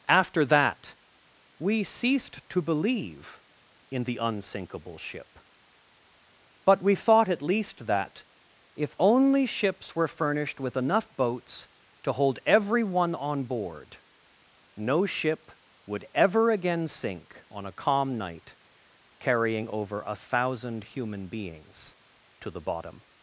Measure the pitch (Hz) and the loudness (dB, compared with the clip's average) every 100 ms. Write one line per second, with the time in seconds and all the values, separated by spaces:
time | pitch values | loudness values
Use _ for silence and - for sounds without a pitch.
0 | - 170 180 170 139 147 131 - - - | 6 4 4 2 6 6 4 0 -16 -20
1 | _ _ _ _ _ _ 175 220 202 - | _ _ _ _ _ _ -2 0 -2 -2
2 | 240 269 - - _ 185 160 151 196 247 | 0 0 -2 -16 _ -2 0 0 0 -2
3 | 104 73 - - _ _ _ _ _ 131 | -4 -10 -18 -20 _ _ _ _ _ -4
4 | 123 113 117 107 - 107 90 113 90 80 | -2 0 -2 -2 -6 -8 -8 -10 -12 -12
5 | - 82 - - _ _ _ _ _ _ | -12 -12 -16 -20 _ _ _ _ _ _
6 | _ _ _ _ _ _ - 196 190 196 | _ _ _ _ _ _ 4 4 4 2
7 | - 220 196 160 147 214 202 - 113 101 | 6 6 6 0 0 -2 -2 -8 -2 0
8 | 95 - - _ _ _ _ - 147 - | -2 -10 -20 _ _ _ _ -6 -6 2
9 | 190 247 269 277 262 - 196 185 - 165 | 4 6 6 4 2 0 -2 -2 -8 -2
10 | 160 - 151 147 147 - 131 131 127 202 | -2 0 -2 0 -4 -4 -4 -2 2 0
11 | - - 120 123 - - - _ _ _ | -2 -2 -2 -2 -8 -12 -14 _ _ _
12 | - 120 139 123 - 208 202 233 214 180 | -4 0 0 0 4 4 4 0 0 0
13 | 170 170 143 143 123 123 92 76 64 - | 0 -2 -4 -4 -2 -4 -4 -8 -16 -20
14 | _ _ _ _ _ _ _ - 110 151 | _ _ _ _ _ _ _ -6 0 0
15 | 196 - 156 156 - - _ _ - 143 | 0 -2 -2 -4 -10 -20 _ _ -10 -10
16 | - 143 185 208 226 214 175 170 160 - | -4 2 4 6 4 2 0 0 -2 -4
17 | 113 90 - - - 104 98 - - 139 | -6 -6 -12 -20 -16 -10 -10 -4 0 2
18 | 135 120 92 82 - - _ _ _ _ | 0 -2 -6 -8 -18 -20 _ _ _ _
19 | _ _ 135 120 113 110 110 107 101 104 | _ _ 0 2 2 0 -4 -6 -4 -6
20 | 101 104 - 123 127 123 123 113 98 139 | -6 -10 -2 0 0 -4 -8 -10 -10 -8
21 | 113 101 95 110 95 80 - - - - | -8 -8 -10 -10 -10 -12 -18 -16 -16 -18
22 | _ _ _ _ 104 85 82 85 82 85 | _ _ _ _ -10 -8 -6 -6 -8 -16
23 | _ _ | _ _